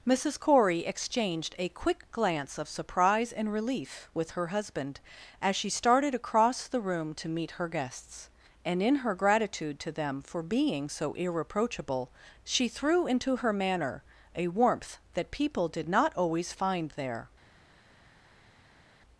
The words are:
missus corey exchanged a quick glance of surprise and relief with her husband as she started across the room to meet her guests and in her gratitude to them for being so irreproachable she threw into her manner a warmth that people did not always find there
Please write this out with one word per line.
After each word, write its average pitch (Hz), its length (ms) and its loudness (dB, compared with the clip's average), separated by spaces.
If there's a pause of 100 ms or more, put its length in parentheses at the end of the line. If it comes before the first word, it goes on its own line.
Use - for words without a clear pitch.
missus 262 320 2
corey 202 480 6
exchanged 180 760 -4
a 180 180 -4
quick - 320 -2
glance 170 480 -2
of 156 100 -6
surprise 202 640 2
and 214 220 -4
relief 214 640 -4
with 160 160 -2
her 175 160 -2
husband 160 520 -4 (400)
as 190 160 0
she 208 140 -4
started 254 460 4
across 233 520 2
the 247 140 -2
room 170 320 -2
to - 160 -8
meet 165 300 -4
her 175 80 -2
guests - 640 -8 (340)
and 180 160 0
in 240 140 4
her 247 180 0
gratitude 190 680 2
to 165 120 -6
them 143 300 -2
for 170 200 -6
being 170 460 0
so 147 260 -4
irreproachable 170 960 -2 (360)
she - 240 0
threw 320 360 2
into 254 300 2
her 233 160 0
manner 185 500 0 (320)
a 175 140 -2
warmth 202 520 2 (120)
that 170 200 -2
people 190 360 0
did 151 200 -4
not 226 280 2
always 170 380 0
find 180 380 0
there 123 380 -6 (1900)